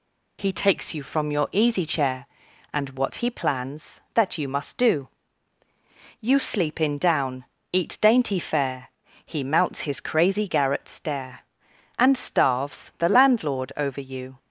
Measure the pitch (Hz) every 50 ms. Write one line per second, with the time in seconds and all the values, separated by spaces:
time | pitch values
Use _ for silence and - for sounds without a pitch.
0 | _ _ _ _ _ _ _ - - 196 190 - - 196 196 147 - - - 151
1 | 139 - - 160 151 147 147 147 147 - - 190 226 240 220 - 165 151 - -
2 | 147 131 127 131 131 _ _ _ _ _ _ _ _ _ - 147 143 135 131 131
3 | 135 139 - - 233 240 - - - 160 135 127 127 135 143 156 - - - -
4 | _ _ _ 240 208 - - - 147 135 135 143 - - - - 247 240 175 143
5 | 135 - _ _ _ _ _ _ _ _ _ _ _ _ _ _ _ _ _ -
6 | - - - _ - 226 269 277 - - - 214 170 156 - - 160 147 147 143
7 | - 180 160 143 135 131 127 127 127 _ _ _ _ _ - 185 175 - - -
8 | - 214 233 254 240 - 202 175 - - - 151 139 131 127 127 123 - _ _
9 | _ _ _ - _ - - 151 131 135 147 165 185 - - - - 151 139 -
10 | _ - - 156 170 190 185 202 214 180 - 151 139 135 139 - _ - - -
11 | _ 160 143 135 131 127 123 - _ _ _ _ _ _ _ _ _ _ _ -
12 | 240 269 269 - - - _ 185 151 135 123 127 139 147 - - - - _ _
13 | 170 175 208 240 269 269 254 - - 147 139 131 131 - - - 147 139 131 -
14 | 135 131 131 131 127 131 131 131 _ _